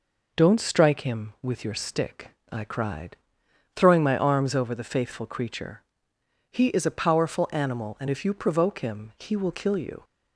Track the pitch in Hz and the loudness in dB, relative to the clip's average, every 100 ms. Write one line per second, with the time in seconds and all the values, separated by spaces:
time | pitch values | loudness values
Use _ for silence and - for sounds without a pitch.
0 | _ _ _ - 165 226 - - 156 147 | _ _ _ 4 4 4 2 4 4 4
1 | 135 113 107 - 127 120 110 107 - - | -4 -4 -8 -8 -6 -6 -6 -6 -6 -4
2 | 87 - - _ _ 110 104 - 107 78 | -6 -8 -20 _ _ -10 -6 -4 -4 -4
3 | 87 - _ _ _ _ _ - 185 170 | -10 -16 _ _ _ _ _ 6 6 8
4 | 147 131 143 139 135 135 120 120 117 135 | 4 4 2 2 0 -2 -2 -6 -4 -2
5 | 120 - 110 - 117 - - 107 _ _ | -2 -6 -10 -6 -6 -6 -12 -12 _ _
6 | _ _ _ _ _ - 254 190 156 - | _ _ _ _ _ 0 2 2 -2 0
7 | 170 160 165 - 170 156 139 120 107 104 | 2 2 2 -2 -2 -2 -2 -4 -8 -6
8 | 135 139 196 202 196 165 180 - 123 104 | -4 -2 -2 -2 -2 2 0 0 -6 -6
9 | 110 _ - 208 185 - - 202 - - | -12 _ -6 -2 -2 -2 -2 -2 -6 -12
10 | _ _ _ | _ _ _